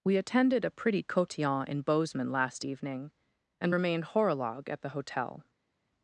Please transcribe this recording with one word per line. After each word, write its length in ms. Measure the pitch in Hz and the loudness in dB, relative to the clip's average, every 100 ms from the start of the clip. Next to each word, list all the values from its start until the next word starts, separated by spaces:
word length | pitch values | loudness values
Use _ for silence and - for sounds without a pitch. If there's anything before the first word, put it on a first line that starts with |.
We 140 | 190 190 | 2 2
attended 480 | - 247 262 254 | 2 4 4 4
a 60 | 175 | 0
pretty 320 | - 233 190 | -2 0 0
cotillon 640 | - 185 175 - 143 135 135 | 0 0 0 0 0 0 -2
in 140 | 143 | -2
Bozeman 500 | 139 156 160 135 127 | 2 2 2 -2 -2
last 340 | 131 127 - | 0 -2 -4
evening 480 | 139 135 143 131 147 _ _ _ _ _ | -8 -6 -6 -8 -10 _ _ _ _ _
and 140 | 180 | 0
remained 360 | 180 180 170 160 | 2 2 0 0
horologue 640 | 220 208 143 117 123 147 | 2 2 0 -2 -6 -8
at 140 | 147 | -8
the 60 | 143 | -6
hotel. 560 | 139 - 135 123 - _ _ _ _ _ _ | -6 -6 -6 -6 -8 _ _ _ _ _ _